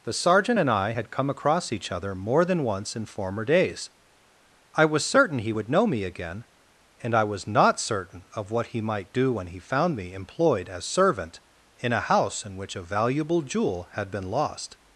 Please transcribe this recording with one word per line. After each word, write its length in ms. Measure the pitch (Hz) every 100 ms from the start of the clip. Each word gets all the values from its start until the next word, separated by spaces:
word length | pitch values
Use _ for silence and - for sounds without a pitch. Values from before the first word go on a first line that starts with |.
The 100 | -
Sergeant 460 | - 180 190 196 233
and 120 | 143
I 220 | 107 101
had 200 | 117 107
come 180 | - 135
across 440 | 131 143 170 -
each 180 | 107 -
other 240 | 92 98
more 300 | 95 101 143
than 180 | 175 180
once 320 | 127 98 104
in 100 | 120
former 400 | 107 - 95 101
days. 460 | 110 170 139 - - _ _ _ _ _ _ _ _
I 120 | -
was 200 | 156 151
certain 340 | - 269 247 135
he 140 | 107
would 200 | 110 104
know 160 | 165 233
me 180 | 120
again, 400 | 95 85 87 90 - _ _ _ _ _
and 120 | 120
I 100 | 113
was 220 | 107 101 -
not 340 | 104 143 -
certain 460 | - 104 87 87 -
of 160 | - 98
what 240 | 117 113
he 80 | 117
might 320 | 110 107 92
do 180 | 127 131
when 140 | 113 90
he 120 | 90
found 380 | - 131 175 131
me 160 | 90
employed 560 | 95 95 - 165 107 90
as 160 | 90
servant 560 | - - 190 117 82 - _ _ _ _
in 140 | 123
a 140 | 113 -
house 380 | 202 110 -
in 140 | 104 95
which 180 | 98 104
a 60 |
valuable 580 | 87 101 117 143 156 170
jewel 480 | 139 214 185 87 87
had 180 | - 98
been 180 | 101 92
lost. 480 | 117 147 - - - _